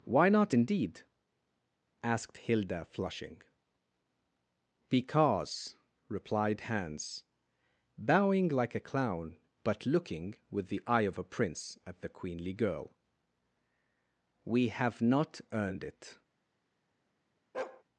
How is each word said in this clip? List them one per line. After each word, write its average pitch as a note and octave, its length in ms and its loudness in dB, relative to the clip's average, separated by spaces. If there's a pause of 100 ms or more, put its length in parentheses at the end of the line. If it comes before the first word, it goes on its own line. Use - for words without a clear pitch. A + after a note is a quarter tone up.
"Why D3+ 240 6
not, G#3 260 4
indeed?" A#2+ 500 2 (1000)
asked A#2 340 -2
Hilda, F#2+ 540 -2
flushing. - 520 -8 (1500)
"Because," B2+ 880 0 (320)
replied G#2+ 520 -2
Hans, F2 640 -6 (720)
bowing F#3+ 520 4
like B2+ 260 0
a A2 60 -4
clown F2+ 560 -4 (260)
but - 220 -2
looking G#2 500 -2 (160)
with G2 180 -4
the G2+ 180 -4
eye A#2 160 4
of F#2+ 160 0
a F2+ 60 -8
prince - 600 -4
at - 160 -16
the - 80 -10
queenly F2 440 -8
girl, F#2+ 420 -4 (1500)
"we A#2+ 240 2
have A#2+ 320 -2
not C3 400 2 (120)
earned F#2+ 320 -4
it." - 340 -16 (1800)